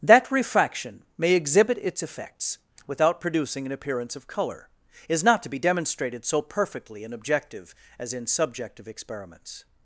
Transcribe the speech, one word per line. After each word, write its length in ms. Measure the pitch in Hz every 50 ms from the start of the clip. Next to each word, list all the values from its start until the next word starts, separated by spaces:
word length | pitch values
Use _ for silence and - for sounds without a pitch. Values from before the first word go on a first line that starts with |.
| -
That 280 | 156 220 254 254 -
refraction 720 | 269 269 - - - 208 156 139 - - - 120 101 - _ _ _
may 180 | - 160 175 180
exhibit 440 | 180 156 143 143 196 208 208 247
its 240 | - - 180 - -
effects 560 | 160 147 - - 107 - _ _ - - - _ _ _ _ - -
without 340 | - 139 - 156 165 175 -
producing 460 | - 175 160 160 143 123 - 139 135
an 40 | 131
appearance 440 | 139 135 - 143 135 120 120 120 -
of 100 | 139 -
colour, 440 | - - 214 185 123 90 - - _ _ _ _ _ _ - -
is 160 | - 165 160 165
not 200 | 233 233 202 -
to 60 | 127
be 100 | 143 131
demonstrated 680 | 139 175 180 180 160 - - - 139 123 117 120 -
so 160 | - 160 151
perfectly 640 | 147 - - 208 202 - - 127 - - 110 104 104
in 100 | 113 120
objective 640 | 110 - 135 151 143 - _ - 101 90 - - _ - - - -
as 120 | 123 120
in 140 | 123 123 120
subjective 600 | 113 - - 160 139 117 127 117 104 _ - 101
experiments. 760 | 110 107 - - - 113 104 98 87 82 - _ - - - - _ _ _ _